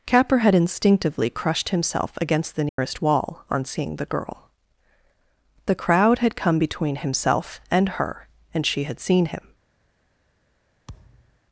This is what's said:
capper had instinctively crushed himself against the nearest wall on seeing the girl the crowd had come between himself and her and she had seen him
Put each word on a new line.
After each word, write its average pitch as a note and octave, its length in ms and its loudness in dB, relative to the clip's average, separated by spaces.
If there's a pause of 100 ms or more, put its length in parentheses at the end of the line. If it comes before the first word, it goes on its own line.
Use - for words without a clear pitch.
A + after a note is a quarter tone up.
capper B3+ 340 4
had G#3+ 160 4
instinctively E3+ 720 2
crushed - 400 -4
himself - 500 -2
against D#3+ 360 -2
the D3+ 80 -2
nearest - 380 -4
wall - 480 -2
on C3+ 160 -2
seeing D3+ 300 -6
the D3 100 -6
girl - 440 -8 (1160)
the F#3+ 100 2
crowd G3 440 4
had A#3 160 0
come E3 240 2
between D3+ 380 -2
himself - 640 -2 (100)
and F#3+ 200 2
her - 380 -6 (260)
and D#3+ 120 -2
she - 180 -2
had D3 160 -8
seen F#3 260 2
him - 260 -6 (2000)